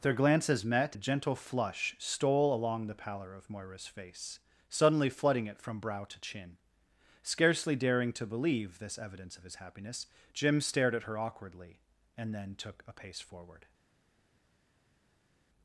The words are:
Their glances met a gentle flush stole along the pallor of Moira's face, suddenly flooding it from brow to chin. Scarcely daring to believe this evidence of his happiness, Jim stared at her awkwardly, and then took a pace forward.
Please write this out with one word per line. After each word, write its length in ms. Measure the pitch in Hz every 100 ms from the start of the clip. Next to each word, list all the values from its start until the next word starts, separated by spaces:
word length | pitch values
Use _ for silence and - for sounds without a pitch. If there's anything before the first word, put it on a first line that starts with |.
Their 120 | 139
glances 520 | 127 139 156 151 127
met 320 | 110 120 147
a 60 | 104
gentle 380 | 123 139 143
flush 600 | 127 - 127 104 - - -
stole 540 | - - 139 143 147
along 340 | 120 117 113 107
the 80 |
pallor 380 | 101 - 101 95
of 160 | 95 -
Moira's 380 | 104 95 95 -
face, 520 | - 92 - - - _ _ _
suddenly 400 | - 156 156 139
flooding 380 | - 147 127 107
it 140 | 101
from 180 | - 110
brow 240 | 110 101
to 160 | 101 -
chin. 380 | - 107 90 87 _ _ _ _ _ _
Scarcely 520 | - - 165 160 -
daring 360 | 135 127 123 120
to 120 | -
believe 540 | 107 113 160 123 101 87
this 200 | 104 -
evidence 380 | 107 95 90 -
of 60 |
his 120 | 90
happiness, 520 | - 92 101 101 123 - - _
Jim 260 | - 147 147
stared 340 | - 143 127
at 80 | 117
her 140 | - 110
awkwardly, 600 | 113 - 98 90 87 - _ _ _ -
and 180 | 113
then 200 | 107 98
took 280 | 95 107 - -
a 60 |
pace 280 | - 98 85
forward. 460 | - 90 87 80 - _ _ _ _ _ _ _ _ _ _ _ _ _ _ _ _ _ _ _